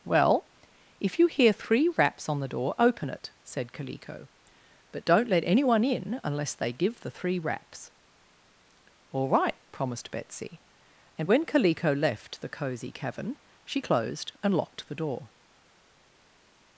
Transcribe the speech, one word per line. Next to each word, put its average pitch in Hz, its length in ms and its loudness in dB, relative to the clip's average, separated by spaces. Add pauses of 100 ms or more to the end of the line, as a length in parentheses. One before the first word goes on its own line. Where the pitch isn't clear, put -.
"Well, 170 440 4 (520)
if - 200 -2
you 339 80 6
hear 240 260 6
three 254 360 2
raps - 380 0
on 147 120 -2
the 139 80 -4
door, 131 340 -4
open 240 300 2
it," - 220 -10 (120)
said 120 300 -8
Kaliko; 135 560 -12 (640)
"but - 120 -10
don't 208 220 4
let 185 180 2
anyone 226 380 4
in 190 400 -2
unless 147 320 -4
they 123 160 -4
give 175 300 -2
the 123 100 -8
three 180 260 -4
raps." - 540 -8 (1200)
"All 135 180 -2
right," 262 260 2 (180)
promised 127 380 -6
Betsy, - 500 -10 (560)
and 156 100 -4
when 262 200 4
Kaliko 170 480 4
left 139 480 -2
the - 80 -8
cosy 127 420 -6
cavern 147 460 -8 (280)
she - 160 -6
closed 131 540 -2 (100)
and 202 100 2
locked - 360 -4
the 151 60 -10
door. 143 340 -6 (1500)